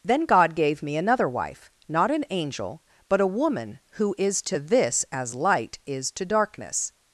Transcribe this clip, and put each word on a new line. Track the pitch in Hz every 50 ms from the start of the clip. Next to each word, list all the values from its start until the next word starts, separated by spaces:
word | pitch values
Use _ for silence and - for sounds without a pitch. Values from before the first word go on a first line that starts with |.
| -
"Then | 175 247 302 330
God | - 226 185 170 160 160
gave | 165 156 147 156 147
me | 151 147 147
another | 156 175 214 254 240 208 143
wife | 123 117 85 73 69 - - - _ _ _
not | - 151 165 180 226
an | 302 311 285 -
angel | 190 180 160 143 - - 101 90 127 160 _ _ _ _ _ _
but | 196 196
a | 196
woman | 190 185 226 302 330 233 131 117 107 113 - _ _ -
who | - 214 202 185
is | - 190 196 196 - -
to | - 180 147
this | 143 156 214 254 180 120 - - - _
as | - 131 127 120 101
light | 120 156 196 190 135 113 - - - _
is | - 139 135 131 -
to | _ - 190
darkness." | 180 214 214 214 202 - - 107 78 - - - - _ _ _ _